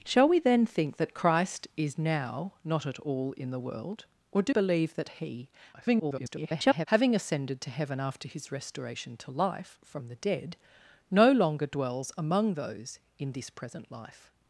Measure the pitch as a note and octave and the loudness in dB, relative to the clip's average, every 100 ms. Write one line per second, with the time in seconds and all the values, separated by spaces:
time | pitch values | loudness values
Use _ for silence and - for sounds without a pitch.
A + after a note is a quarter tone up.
0 | - A#3+ C#4+ F4 B3+ A#3+ A3+ - D3+ - | 4 6 6 6 6 6 4 2 -2 0
1 | E3 - F3 D#3+ F#3 - - - D3+ D3+ | -4 2 4 4 0 -4 -10 -4 -4 0
2 | D#3 D#3 B2 B2 F#3 _ D#3 D#3+ C#3+ - | 0 0 -2 -6 -8 _ -2 -2 -2 -6
3 | D3+ C3 C3 - C3 B2+ B2 A2+ D3 G#3+ | -4 -2 -4 -4 -6 -6 -6 -8 -8 -10
4 | - _ _ G3 G3 A#3+ F#3+ E3+ D#3+ - | -14 _ _ 0 4 2 4 4 2 -2
5 | D#3 - D#3+ A#2+ B2+ _ - - - A3+ | -8 -8 -10 -10 -12 _ -20 -6 2 2
6 | D#3 C3+ B2 D#3 D#3 D#3+ C4 E3 D#3+ A3 | 2 -4 -6 -8 -6 2 2 2 2 2
7 | B3+ G#3+ - D3 C3+ C3 C#3+ B2 C#3+ C3+ | 4 2 0 -2 -2 -6 -6 -6 -4 -2
8 | C3+ - - D#3 - C3+ - - A#2+ A#2+ | -4 -6 -12 -12 -10 -10 -8 -10 -10 -10
9 | - A#2 - C3+ F#3+ - F#3+ - - D3 | -12 -14 -10 -2 -2 -2 -12 -20 -14 -12
10 | A#2+ B2 G3+ D#3+ E3 F3 _ - - _ | -12 -6 -4 -4 -6 -16 _ -20 -20 _
11 | _ F#3 A#3 C4 E3 D3 D3 C#3+ B2+ B2+ | _ 6 8 6 2 0 -4 -2 -4 -4
12 | C3+ - D#3 F#3+ A3 D#3 A2+ G#2+ C3 - | -8 -6 0 0 0 -2 -6 -10 -14 -18
13 | _ _ C#3 C3 - - B2 A#2+ A#2 A#2 | _ _ -8 -8 -12 -12 -14 -14 -16 -16
14 | A2 - - _ | -16 -20 -20 _